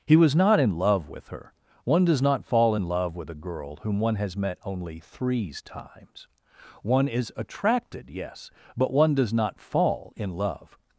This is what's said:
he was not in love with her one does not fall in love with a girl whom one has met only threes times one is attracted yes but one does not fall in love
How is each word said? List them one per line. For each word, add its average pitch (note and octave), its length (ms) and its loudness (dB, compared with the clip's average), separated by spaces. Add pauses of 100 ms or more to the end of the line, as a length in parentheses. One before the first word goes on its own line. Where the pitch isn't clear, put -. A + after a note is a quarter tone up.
he D3+ 100 8
was D#3+ 200 6
not F#3 240 4
in G#2 180 2
love F2+ 320 0
with D#2 200 -14
her - 240 -14 (300)
one F3 220 4
does D3+ 160 4
not C#3 240 0
fall A#2 300 4
in F#2+ 140 -2
love F2 280 -2
with D#2+ 140 -8
a D#2+ 40 -10
girl D2+ 480 -8
whom G#2 180 -2
one A2+ 160 0
has F#2+ 200 -4
met G2 280 -4
only F2 360 -8
threes A#2+ 640 -6
times - 640 -18 (540)
one C3 260 0
is A#2+ 280 -4
attracted G3 760 -4
yes E2 400 -10 (260)
but B2+ 160 0
one D3+ 220 4
does B2 180 0
not A2 280 -2
fall D3 560 -4
in F#2+ 200 -6
love F2+ 400 -6 (240)